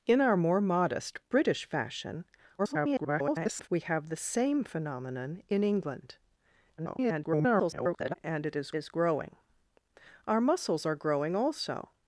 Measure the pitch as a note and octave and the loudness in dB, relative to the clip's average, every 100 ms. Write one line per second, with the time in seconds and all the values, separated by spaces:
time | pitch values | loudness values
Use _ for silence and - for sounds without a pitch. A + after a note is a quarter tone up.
0 | - B3 C4 F#3+ E3 F#3 G3+ F3 F3 - | 4 4 6 6 4 4 4 2 2 0
1 | - - _ B3+ D#4 - - D3+ A2+ - | -6 -14 _ 2 4 0 -2 -2 -2 -6
2 | - D#3 - _ - - G3+ C#4 C4+ C4+ | -8 -8 -12 _ -20 -4 -2 0 0 0
3 | - D#4 C#4 D4 E3 - - E3+ - D#3+ | 0 0 0 0 -2 -6 -4 -4 0 -4
4 | D#3 D#3+ - A#3 C4+ C#4+ A3+ E3 D3+ B2+ | -2 -8 -4 -2 0 0 -2 -6 -6 -6
5 | C3 B2+ C3 F3 - G3+ G3+ G3+ D3+ C3 | -6 -6 -8 -10 -2 0 2 0 -2 -8
6 | - - _ _ _ _ _ - D#3+ - | -12 -20 _ _ _ _ _ -10 -8 -2
7 | B3+ D#3 D#3 D#3 B3 G#3+ F3 E3+ F3+ E3+ | -2 -2 0 2 4 4 2 0 -2 -2
8 | F3 F#3 D#3 D#3 D3+ D3+ C#3 D#3 D3 D#3+ | -4 -4 -4 -4 -2 -4 -4 -6 -4 0
9 | E3+ C#3+ - - _ _ _ _ _ - | 2 2 -4 -14 _ _ _ _ _ -20
10 | - - - A3 B3 F4 - D#3+ D#3+ D3+ | -20 -12 0 2 4 2 0 -2 -2 -2
11 | D#3 D3 D3+ F#3 C#4 D4 - C3 - _ | 0 0 0 0 0 -2 -6 -6 -10 _